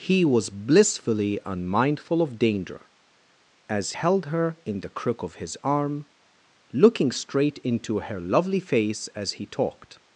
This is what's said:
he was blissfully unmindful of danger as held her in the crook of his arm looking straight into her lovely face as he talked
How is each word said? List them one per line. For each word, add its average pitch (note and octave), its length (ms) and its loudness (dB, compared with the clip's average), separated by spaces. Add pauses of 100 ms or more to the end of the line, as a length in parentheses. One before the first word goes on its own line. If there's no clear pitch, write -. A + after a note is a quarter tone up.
he F#3 220 2
was A2+ 240 2
blissfully G#2+ 960 2
unmindful A2 760 0
of B2 160 -6
danger G#2 480 0 (800)
as G#2 220 -2
held F#3 360 0
her E3 380 -2
in G2+ 140 -6
the F2 160 -10
crook - 300 -4
of - 180 -12
his F2 220 -10
arm D3 420 -2 (680)
looking E3+ 380 4
straight C#3+ 540 -2
into A#2 340 0
her F#2+ 220 -6
lovely E3+ 400 2
face G#2+ 480 0
as G#2 240 -8
he G2+ 140 -10
talked - 520 -6 (180)